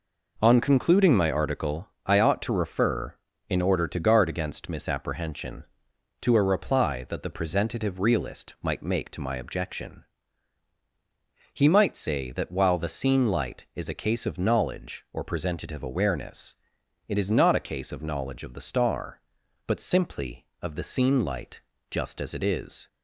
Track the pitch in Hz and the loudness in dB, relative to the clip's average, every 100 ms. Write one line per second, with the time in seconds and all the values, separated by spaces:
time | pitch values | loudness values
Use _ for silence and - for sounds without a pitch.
0 | _ _ _ - 113 123 127 135 - 190 | _ _ _ 2 4 6 6 2 6 6
1 | 190 110 80 71 76 73 76 76 95 _ | 6 4 4 0 -2 -2 -2 -4 -8 _
2 | - 101 117 - - 98 82 - 110 60 | 2 4 4 2 -2 -2 -2 0 0 0
3 | 58 _ _ _ _ 92 90 90 82 92 | -6 _ _ _ _ 0 2 2 0 0
4 | 107 113 82 78 76 - - 78 - 69 | 4 4 4 0 -4 -6 -6 -6 -4 -4
5 | - 73 82 73 67 55 - _ _ _ | -4 -4 -6 -6 -10 -10 -16 _ _ _
6 | _ _ - 113 98 92 - 131 95 64 | _ _ 2 4 4 0 0 0 0 -2
7 | 64 - 87 - 80 95 107 113 107 92 | -6 -6 -6 -4 -2 0 0 -2 -4 0
8 | 107 110 69 - - - 80 76 87 90 | 2 2 0 -8 -10 -6 -4 -2 -2 -2
9 | - - 67 65 64 90 92 - 101 80 | -4 -8 -6 -6 -6 -6 -6 -8 -12 -14
10 | _ _ _ _ _ _ _ _ _ _ | _ _ _ _ _ _ _ _ _ _
11 | _ _ _ _ _ - 147 190 208 - | _ _ _ _ _ 2 6 6 4 0
12 | - 71 64 65 - 90 95 90 82 - | -2 -2 -4 -4 -4 2 2 2 0 0
13 | 135 135 120 87 62 - - - 82 78 | 2 2 2 0 -2 -8 -12 -8 -6 -4
14 | 107 117 107 87 98 117 76 55 55 - | -2 -2 -2 0 2 2 0 -4 -12 -14
15 | _ - - 82 90 85 - 73 67 73 | _ -10 -4 -2 -2 -4 -6 -8 -6 0
16 | 101 80 52 - - - _ _ _ _ | 0 0 -6 -6 -6 -8 _ _ _ _
17 | - 104 95 113 175 117 - 69 65 71 | -4 -2 2 4 4 2 -2 -8 -6 -6
18 | 78 73 67 64 67 65 - 123 120 65 | -4 -4 -6 -8 -10 -8 -4 0 0 -2
19 | 98 - _ _ _ _ - 110 - 190 | -6 -14 _ _ _ _ -4 -2 2 2
20 | 165 - 65 60 _ _ 87 76 80 - | 0 -4 -8 -8 _ _ -8 -4 -2 0
21 | 127 135 78 62 - - _ _ _ 87 | 2 2 0 -4 -8 -18 _ _ _ -6
22 | - - 71 71 101 78 50 - - _ | -4 -4 -4 -2 -2 -2 -4 -8 -10 _